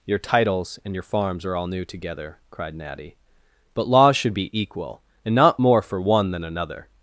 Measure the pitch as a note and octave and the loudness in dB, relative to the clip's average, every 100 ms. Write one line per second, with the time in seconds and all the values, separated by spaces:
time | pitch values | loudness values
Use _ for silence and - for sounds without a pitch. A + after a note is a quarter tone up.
0 | - G2+ - A#2+ A2 F#2 F2 - G#2 F#2+ | -2 -4 2 2 4 0 -4 -12 -10 -10
1 | - G#2+ G2 F2+ F#2 F2+ F2 F#2 F2+ F2+ | -4 -4 -2 -4 -6 -4 -4 -6 -8 -10
2 | E2+ E2 D#2 - _ - E2 D#2+ D2 C#2 | -10 -10 -12 -16 _ -12 -12 -10 -12 -12
3 | D2+ _ _ _ _ _ _ - A2+ B2+ | -16 _ _ _ _ _ _ -6 4 6
4 | C#3 C3+ A#2 G2 F#2+ A2 G2+ G2 C#2+ G#1+ | 8 6 -2 -2 -4 -4 -4 -6 -10 -12
5 | _ _ A2+ A#2 E3 - B2+ A#2 - F#2+ | _ _ -2 4 4 4 4 4 2 -4
6 | F#2+ A2 G2 F2+ E2 E2+ D#2+ D2 - _ | 2 2 2 -4 -6 -6 -8 -10 -18 _